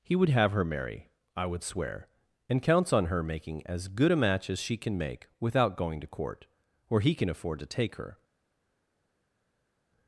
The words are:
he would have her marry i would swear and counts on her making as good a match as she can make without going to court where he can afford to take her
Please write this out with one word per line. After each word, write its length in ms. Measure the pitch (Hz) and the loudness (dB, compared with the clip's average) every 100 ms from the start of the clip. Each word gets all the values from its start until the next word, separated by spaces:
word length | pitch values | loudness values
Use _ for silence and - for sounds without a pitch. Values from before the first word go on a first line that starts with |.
he 120 | _ | _
would 140 | 180 180 | 4 4
have 220 | 127 107 | 6 4
her 140 | 101 | 4
marry 420 | 85 73 62 53 - _ _ | 0 -2 -6 -10 -16 _ _
i 100 | - | -6
would 180 | 90 87 | -4 -4
swear 440 | - 92 69 50 - _ _ _ - | -6 -4 -4 -6 -14 _ _ _ -2
and 120 | 127 | 0
counts 300 | - 170 180 | 4 2 4
on 140 | 117 | 2
her 180 | 85 90 | 2 0
making 420 | 80 80 - 78 | -2 -6 -6 -10
as 220 | - 87 92 | -6 -6 -6
good 240 | 95 160 | 2 2
a 60 | 170 | 4
match 340 | 107 95 - | 2 2 -2
as 100 | 95 | -6
she 180 | - 117 | -4 -4
can 200 | 117 95 | -2 -2
make 300 | 73 60 - _ | -4 -6 -16 _
without 380 | 117 131 117 90 | -2 2 0 0
going 220 | 87 78 | -4 -4
to 80 | 76 | -8
court 380 | - 69 50 - _ _ _ _ | -8 -8 -8 -18 _ _ _ _
where 120 | 110 | 2
he 140 | 110 | 2
can 140 | - 90 | 2 -2
afford 300 | 78 87 78 | -2 -6 -6
to 80 | 76 | -6
take 300 | - 113 - | -4 -4 -4
her 220 | - 95 _ _ _ _ _ _ _ _ _ _ _ _ _ _ _ _ _ _ | -12 -14 _ _ _ _ _ _ _ _ _ _ _ _ _ _ _ _ _ _